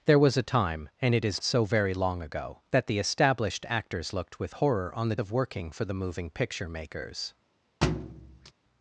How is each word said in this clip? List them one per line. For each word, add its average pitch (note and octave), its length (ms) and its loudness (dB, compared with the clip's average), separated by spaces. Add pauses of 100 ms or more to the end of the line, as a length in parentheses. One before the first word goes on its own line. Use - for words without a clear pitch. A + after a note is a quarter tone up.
There D3 140 8
was C#3+ 160 6
a C3 80 2
time, E2 460 0 (100)
and B2 140 4
it A2+ 100 4
is G#2 180 0
so A#2 240 2
very G2 280 2
long F#2 280 0
ago, D2+ 380 -8 (100)
that B2+ 160 2
the G2+ 140 0
established A#2+ 680 2
actors G#2 460 -4
looked - 260 -6
with F#2 140 -6
horror A2+ 400 0
on A2+ 160 -2
the G#2+ 80 0
of G2+ 140 -6
working G#2+ 400 -4
for - 140 -6
the G2 80 -6
Moving F2+ 360 -4
Picture G#2+ 400 -4
makers. D#2+ 640 -10 (1500)